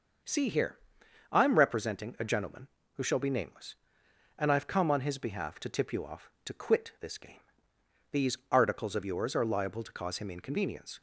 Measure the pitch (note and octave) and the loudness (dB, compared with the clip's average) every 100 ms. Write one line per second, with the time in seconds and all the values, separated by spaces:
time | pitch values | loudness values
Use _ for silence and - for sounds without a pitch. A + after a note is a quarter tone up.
0 | _ _ - - C#4 C#3+ F2 - - _ | _ _ -6 -2 0 0 0 -4 -20 _
1 | - - - F3 C#4 F#3 C#3 A2+ G#2+ G2+ | -20 -20 0 4 6 8 6 4 -2 -4
2 | G#2+ - A2+ A2 F#2+ - C3 _ _ - | -8 -6 -2 -2 -2 -10 -18 _ _ -6
3 | C3 C#3 C#3 B2+ D#2+ - - - _ _ | -2 0 2 0 -4 -10 -18 -18 _ _
4 | _ _ _ - D3 C#3+ - G3 E3 C#3+ | _ _ _ -2 2 2 2 0 2 2
5 | C#3 C3+ A#2 F#2+ D#2 - A2+ - C3 G#2 | 0 -4 -6 -4 -6 -6 -6 -2 -2 -4
6 | D2 D2+ - _ - - - A3+ - _ | -6 -10 -14 _ -14 -12 2 2 2 _
7 | - - - - _ _ _ _ _ _ | -12 -12 -16 -20 _ _ _ _ _ _
8 | _ C#3+ C3+ - _ C3 G#2+ - A2 G2+ | _ 0 0 -2 _ 6 6 2 -2 -2
9 | F#2+ F2+ A#2+ C#3+ A2+ G2+ G2 G#2+ A2 - | -2 -2 -2 0 0 0 0 -4 -10 -6
10 | F2+ F2+ G#2 F2+ - E3 F3 E2 - - | -6 -4 -6 -8 -6 -2 -2 -4 -12 -16